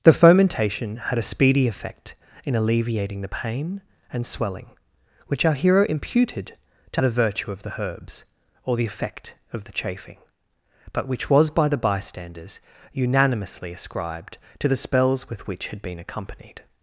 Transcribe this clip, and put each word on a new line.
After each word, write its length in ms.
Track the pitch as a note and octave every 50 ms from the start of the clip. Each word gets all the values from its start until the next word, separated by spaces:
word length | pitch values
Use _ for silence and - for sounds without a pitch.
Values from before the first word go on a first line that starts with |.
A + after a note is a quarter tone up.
| _
The 100 | E3 D3
fomentation 800 | - - E3 F3+ F#3+ G3 F3+ - - A2 G2+ - - B2 G#2 G#2+
had 240 | A#2+ - - B2+ A#2
a 80 | A2+
speedy 400 | - - - C#3 C3 C3+ C#3 C3
effect 480 | A#2+ G#2 - - F#2 - _ _ - - _ _ _ - - _
in 120 | D3 B2+
alleviating 680 | A2+ A2 A2 A#2 A#2 A2+ A#2+ A#2 G#2+ G2+ G2 G2+ G2
the 60 | G2
pain 540 | F#2+ - - - A2+ A2+ C3 D3+ E3+ G3 G3 _ _ _ _ _ _
and 140 | - A#2+ A#2+
swelling, 460 | - - - A#2 G2+ F#2 F#2 - - - _ _ _ _ _ _ _ _ _ _
which 180 | - C#3+ - -
our 80 | D#3+ D3
hero 320 | C3 D#3 F#3 F#3 G3 G3+
imputed 720 | - D#3 D3 - - - A#3+ B3 - - G#2 F#2+ - - _ _ _ _ _ _ - -
to 80 | -
the 80 | C3 B2+
virtue 420 | A2+ B2 A#2 G#2+ G2+ - - -
of 100 | G2 F#2
the 180 | - G#2 - -
herbs 460 | G#2 F#2 E2+ - - - - - - _ _ _ _ _ _ _ _
or 120 | C3 B2
the 100 | A#2 A#2+
effect 500 | G#2+ - - - - _ - - - - _ _ _ -
of 120 | A2+ G2
the 60 | -
chafing, 460 | - - - G#2 F#2 F#2+ - - - _ - _ _ _ _ _ _ _ _ _ _ _ _ -
but 160 | - B2 -
which 220 | C3 C3 - - -
was 220 | C#3+ C#3+ D#3+ D3+
by 180 | - E3+ D3+ D3
the 80 | C#3+
bystanders 840 | A#2+ A2 G#2+ G2 F#2+ - - - F#2+ F2 F2 E2 E2+ E2 F#2+ - - _ _ _ - - - _
unanimously 800 | C3 B2+ B2 B2+ C3+ C#3 C3+ B2+ G#2+ G2 - - - - F2
ascribed 680 | E2+ - - - - G#2 F2 E2 E2 E2 E2 - - - _ - - -
to 100 | - C3+
the 80 | C3+
spells 500 | A#2+ - - - B2+ C3 C3 C3+ C3 -
with 200 | - A#2 - -
which 200 | - F#2 - -
had 140 | - - G#2
been 180 | - F#2+ F2 E2+
accompanied. 640 | E2+ - - G#2+ G2 - - - - - - - - _ _ _